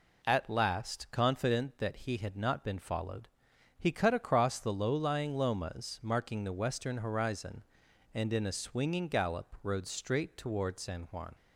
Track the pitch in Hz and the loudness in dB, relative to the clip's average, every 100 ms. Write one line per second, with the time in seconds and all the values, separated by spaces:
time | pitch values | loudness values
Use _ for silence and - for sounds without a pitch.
0 | _ _ - 131 - 113 107 92 - - | _ _ 2 2 2 2 2 2 -4 -10
1 | - - 120 135 127 120 135 - 101 - | -6 2 2 4 2 2 0 -4 -4 -4
2 | - 117 107 98 113 143 107 95 - 82 | -6 -4 -4 -2 -2 -2 -4 -6 -2 -4
3 | 82 101 117 _ _ _ _ - 175 - | -2 -10 -12 _ _ _ _ 0 0 4
4 | 214 240 - 127 120 - 113 101 107 151 | 4 4 4 6 6 2 -2 2 2 2
5 | 151 147 147 135 131 104 82 - - - | 2 0 0 0 2 2 -2 -6 -10 -8
6 | 110 117 - 110 98 92 117 - 135 123 | 0 0 0 -4 -2 -2 -2 -2 -4 -4
7 | 110 107 113 101 - - - _ _ _ | -2 0 0 -2 -8 -12 -16 _ _ _
8 | _ 113 110 110 101 - - 120 143 180 | _ -2 2 2 2 -2 -4 -2 0 0
9 | 170 123 90 85 - - 101 98 92 - | 2 2 2 -2 -8 -8 -2 -2 -2 -8
10 | - 131 165 - 127 104 95 92 - 87 | 0 0 0 -8 -4 -2 -2 -4 -8 -8
11 | 85 87 85 82 _ | -8 -8 -10 -14 _